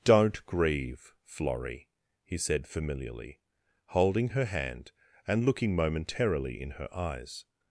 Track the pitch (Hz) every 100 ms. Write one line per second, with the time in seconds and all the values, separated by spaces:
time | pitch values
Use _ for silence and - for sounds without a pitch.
0 | - 107 107 - - 87 82 73 64 62
1 | - _ _ - 73 62 62 62 _ _
2 | _ _ _ 87 - 76 - - 78 69
3 | 62 58 62 - _ _ _ _ _ 92
4 | 95 101 120 123 120 92 65 62 - _
5 | _ _ - 107 123 127 113 87 80 80
6 | 80 - 120 76 65 57 67 - - 92
7 | 87 65 64 - - _ _